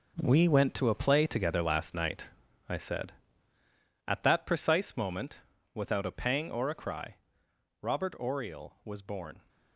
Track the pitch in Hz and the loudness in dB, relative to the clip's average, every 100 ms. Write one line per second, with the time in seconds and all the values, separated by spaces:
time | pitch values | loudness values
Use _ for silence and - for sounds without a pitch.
0 | _ - - 147 170 139 139 - 120 107 | _ -2 4 6 6 6 4 2 0 2
1 | - 147 156 113 90 87 82 76 - 85 | 4 4 4 0 0 2 2 0 -2 -4
2 | 82 - - _ _ _ - 87 - 85 | -4 -4 -12 _ _ _ -6 -6 -4 -6
3 | - - _ _ _ _ _ _ _ _ | -6 -12 _ _ _ _ _ _ _ _
4 | - 101 139 165 - 165 - 165 - - | -4 2 4 2 0 -2 2 2 0 -4
5 | 98 90 135 - _ _ _ - 101 101 | -2 -4 -6 -12 _ _ _ -8 -2 -2
6 | 95 - 123 139 165 120 135 160 - 78 | -2 -4 -2 -2 -2 -4 -4 -4 -6 -6
7 | 78 - _ _ _ _ _ _ 110 143 | -10 -14 _ _ _ _ _ _ -4 -2
8 | 185 - 123 139 107 76 78 _ - 104 | -4 -4 -4 -4 -6 -10 -12 _ -10 -10
9 | 98 101 80 - _ _ _ | -8 -8 -8 -12 _ _ _